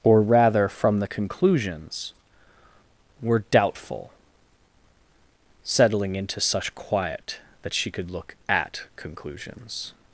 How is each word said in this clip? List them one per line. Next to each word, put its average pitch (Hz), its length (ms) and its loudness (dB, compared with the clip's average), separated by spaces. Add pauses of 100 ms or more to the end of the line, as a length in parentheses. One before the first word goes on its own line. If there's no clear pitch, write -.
Or 110 180 8
rather, 107 460 4
from 104 320 0
the 101 80 0
conclusions 101 1040 -2 (1080)
were 113 280 2
doubtful, - 600 0 (1500)
settling 101 520 2
into 98 260 -6
such - 340 -4
quiet - 640 -6 (260)
that - 120 -8
she - 160 -4
could 90 220 -10
look 85 220 -12 (140)
at - 320 -2 (160)
conclusions. - 960 -14 (220)